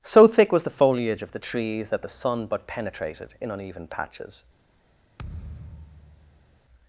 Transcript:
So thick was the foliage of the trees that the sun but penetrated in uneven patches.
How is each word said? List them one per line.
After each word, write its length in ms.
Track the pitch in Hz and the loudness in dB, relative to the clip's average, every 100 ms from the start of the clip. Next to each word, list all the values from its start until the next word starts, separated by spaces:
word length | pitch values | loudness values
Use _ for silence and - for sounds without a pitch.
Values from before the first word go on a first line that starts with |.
So 240 | - 220 220 | 8 8 10
thick 240 | 226 202 | 8 4
was 120 | 170 | 2
the 80 | 160 | -2
foliage 520 | - 135 127 117 101 | 2 4 4 -2 -4
of 100 | 95 | -8
the 80 | 113 | -12
trees 500 | - 123 113 110 104 | -6 -4 -4 -6 -4
that 100 | 104 | -6
the 80 | - | -6
sun 380 | - 131 120 107 | -6 -4 -4 -4
but 200 | 104 - | -8 -8
penetrated 680 | - 104 - 80 78 - - | -8 -8 -8 -10 -10 -18 -12
in 80 | 123 | -10
uneven 360 | 101 98 90 82 | -10 -12 -14 -12
patches. 580 | - 76 - - - _ _ _ _ _ _ _ - - - - - - - - - - - _ _ _ _ _ _ | -10 -10 -14 -18 -18 _ _ _ _ _ _ _ -18 -14 -14 -14 -16 -18 -20 -20 -20 -20 -20 _ _ _ _ _ _